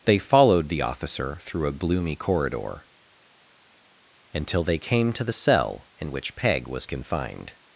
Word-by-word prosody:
They 105 -2 +6
followed 100 - +6
the - - -2
officer 70 +3 -3
through 80 -4 -4
a 70 -1 -4
gloomy 85 0 -2
corridor, - - -3 1.4
until 80 +3 -1
they 85 -1 0
came 115 +7 +1
to 120 +2 -4
the 115 - -3
cell - - +2
in 75 -1 -9
which 70 -1 -7
Peg 60 -2 0
was 65 -1 -1
confined. - - -7
85 Hz, 145 wpm, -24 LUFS, 70-110 Hz, 1.4 s, They